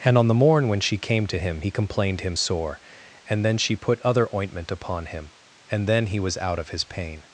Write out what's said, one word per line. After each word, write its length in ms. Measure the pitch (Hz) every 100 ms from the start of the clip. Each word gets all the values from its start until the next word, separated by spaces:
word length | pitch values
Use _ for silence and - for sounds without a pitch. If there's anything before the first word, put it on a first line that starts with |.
And 140 | 131 123
on 100 | 117
the 60 |
morn 340 | 113 143 156 127
when 120 | 101
she 180 | - 101
came 300 | - 113 104
to 120 | 90
him 220 | 90 80
he 120 | 101
complained 500 | - 104 - 98 90
him 160 | 92
sore; 460 | 87 - 87 80 - - - - - -
and 160 | 107
then 120 | 107 110
she 180 | -
put 260 | 110 - 120
other 280 | 123 120 113
ointment 360 | 101 98 90 82
upon 360 | 92 - 87 82
him, 240 | 82 76 - - - -
and 160 | 107 101
then 200 | 113 110
he 120 | 104
was 180 | 92 -
out 220 | 92 85
of 100 | 80
his 160 | 85
pain. 380 | - - 85 78 -